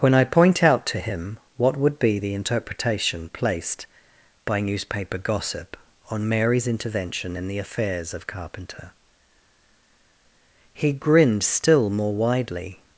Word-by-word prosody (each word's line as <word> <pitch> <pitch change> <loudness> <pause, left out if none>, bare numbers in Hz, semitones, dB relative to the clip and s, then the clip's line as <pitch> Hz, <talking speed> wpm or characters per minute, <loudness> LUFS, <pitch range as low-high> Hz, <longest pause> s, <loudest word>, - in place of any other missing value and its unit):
When 130 -1 +6
I 130 - +8
point 175 +5 +5
out 160 - +5
to - - -1
him 95 +6 -7 0.2
what 130 +3 +2
would 145 +1 +1
be 110 -4 +2
the 100 0 -4
interpretation 100 -4 -2
placed - - -3 0.6
by 100 0 0
newspaper 100 -1 -4
gossip 95 - -4 0.3
on 110 -1 -4
Mary's 115 +3 +2
intervention 110 -6 -4
in 90 +1 -7
the 100 +1 -5
affairs 95 -5 -4
of - - -10
Carpenter, - - -12 1.8
he 150 -1 0
grinned 140 - +4
still 140 +1 +4
more 105 +1 -2
widely. 110 -6 -2
110 Hz, 130 wpm, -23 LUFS, 100-125 Hz, 1.8 s, I